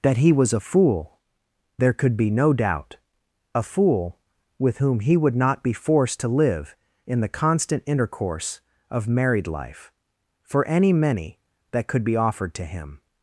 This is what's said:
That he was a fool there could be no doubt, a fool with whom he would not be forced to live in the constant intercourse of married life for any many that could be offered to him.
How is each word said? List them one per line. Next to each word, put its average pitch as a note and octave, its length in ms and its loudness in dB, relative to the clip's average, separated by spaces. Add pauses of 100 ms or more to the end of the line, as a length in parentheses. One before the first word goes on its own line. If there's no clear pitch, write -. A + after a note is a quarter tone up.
That C3+ 140 2
he D#3 140 6
was C3+ 220 4
a A2 60 0
fool A#2+ 600 0 (580)
there B2+ 160 2
could B2 220 0
be G#2+ 140 0
no C3+ 240 2
doubt, G2 440 -4 (580)
a A#2 80 0
fool A2+ 560 0 (400)
with C3 200 0
whom C3 220 0
he C#3+ 180 2
would D3 180 2
not C3 280 0
be B2 100 0
forced D3 460 0
to B2+ 80 -4
live A#2 480 0 (320)
in B2 140 -2
the G#2+ 80 -2
constant D#3 580 -2
intercourse A2 720 -4 (320)
of A2+ 160 -4
married A#2+ 400 0
life C#2+ 460 -10 (500)
for - 220 -2
any F#3 260 2
many C#3+ 480 0 (320)
that A#2+ 160 -4
could B2 160 -2
be A2+ 140 0
offered A2 380 -2
to F2+ 100 -10
him. D#2 340 -10 (240)